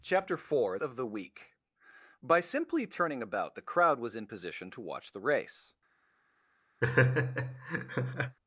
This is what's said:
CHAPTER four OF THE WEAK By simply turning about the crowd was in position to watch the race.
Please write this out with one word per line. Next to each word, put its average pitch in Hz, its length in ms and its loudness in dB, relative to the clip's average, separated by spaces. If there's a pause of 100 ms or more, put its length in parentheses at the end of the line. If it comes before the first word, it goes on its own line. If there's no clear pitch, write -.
CHAPTER 185 320 2
four 107 460 2
OF 127 160 -4
THE 127 100 -2
WEAK - 480 -10 (640)
By 165 200 6
simply 294 440 0
turning 151 380 -2
about 98 320 -4
the - 80 -10
crowd 165 360 4
was 117 160 -4
in 107 120 -6
position 90 460 -8
to 123 100 -12
watch 73 320 -8
the 98 80 -8
race. - 540 -2 (2750)